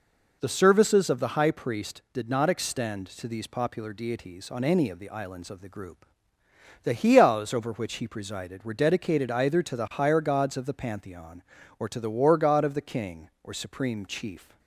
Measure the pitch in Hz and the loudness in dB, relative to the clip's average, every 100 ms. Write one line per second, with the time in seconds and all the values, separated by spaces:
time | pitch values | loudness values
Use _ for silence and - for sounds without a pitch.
0 | _ _ _ _ 127 - 190 196 214 202 | _ _ _ _ -6 4 6 8 6 4
1 | 170 127 123 - 151 - 131 107 101 - | 4 0 0 2 2 0 -4 -4 -6 -14
2 | _ - 113 131 156 180 - - 113 101 | _ -8 -2 2 2 2 -4 -4 -4 -4
3 | 95 - 117 113 - - 120 - 107 104 | -10 -10 -8 -8 -6 -4 -4 -4 -10 -8
4 | 117 113 95 87 - 123 131 185 123 87 | -6 -6 -10 -16 -10 -4 2 2 2 -4
5 | 98 107 95 92 85 95 95 107 90 76 | -12 -10 -10 -12 -14 -14 -14 -12 -14 -14
6 | _ _ _ _ _ _ - - - 120 | _ _ _ _ _ _ -20 -8 -4 0
7 | 220 262 160 107 107 123 113 110 110 - | 6 8 8 4 -2 -4 -4 -6 -6 -6
8 | 117 113 101 101 90 95 107 110 147 175 | -8 -8 -8 -8 -8 -10 -10 2 2 4
9 | - 151 123 120 139 170 - 123 110 - | 2 0 0 0 2 2 0 -4 -4 0
10 | 143 160 151 139 139 135 127 - 123 104 | 2 2 2 0 0 -2 -8 -6 -6 -8
11 | 98 87 82 87 _ - - _ 110 123 | -10 -16 -16 -18 _ -20 -20 _ -6 -4
12 | 110 113 143 165 156 151 147 143 - 131 | -4 4 6 6 4 4 2 -4 -6 -6
13 | 98 82 90 _ - 104 - - 131 107 | -6 -10 -18 _ -14 -12 -12 -4 -4 -4
14 | 95 - 113 82 - _ | -8 -10 -10 -12 -20 _